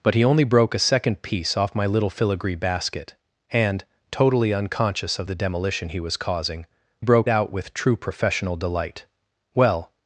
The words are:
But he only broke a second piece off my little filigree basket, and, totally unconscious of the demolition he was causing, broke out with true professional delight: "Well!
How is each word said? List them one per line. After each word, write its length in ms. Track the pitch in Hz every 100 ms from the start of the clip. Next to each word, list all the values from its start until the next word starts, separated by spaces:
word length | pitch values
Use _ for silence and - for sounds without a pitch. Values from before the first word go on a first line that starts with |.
But 120 | 110
he 80 | 113
only 200 | 120 151
broke 300 | 135 120 117
a 60 | 101
second 420 | - 131 127 101
piece 340 | - 98 80
off 200 | 104 98
my 100 | 107
little 240 | 101 107 104
filigree 460 | - 107 95 98
basket, 600 | 87 92 90 - - 71 _ _ _ _
and, 320 | 117 107 95 - _ _
totally 440 | - 135 127 110
unconscious 680 | 101 101 - 110 98 87 -
of 100 | 90
the 80 |
demolition 560 | 90 95 87 95 - 87
he 100 | 90
was 160 | 82 -
causing, 500 | - 87 82 82 82 _ _ _
broke 300 | 107 117 113
out 220 | 110 104
with 220 | 98 -
true 220 | - 131
professional 640 | 117 - - 104 - 95 85
delight: 480 | 87 87 85 - - _ _ _ _
"Well! 360 | 131 123 85 - _